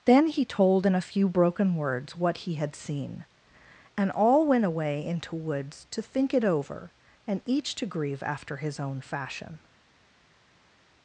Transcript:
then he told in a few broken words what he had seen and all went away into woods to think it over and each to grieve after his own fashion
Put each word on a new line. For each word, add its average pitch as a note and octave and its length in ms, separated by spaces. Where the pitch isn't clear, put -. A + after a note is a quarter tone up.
then C#4 220
he D4+ 180
told F#3+ 420
in F#3 80
a F#3 60
few G3 280
broken F3 460
words C#3+ 420
what E3+ 200
he E3+ 180
had D3+ 200
seen C#3 500
and G3 140
all C4 380
went B3 180
away D#3 400
into E3+ 300
woods D3 560
to A3+ 100
think C4 320
it B3+ 100
over F3 480
and G3 180
each C#4 300
to - 100
grieve D3 380
after D3 340
his C#3+ 220
own C#3 200
fashion C#3+ 600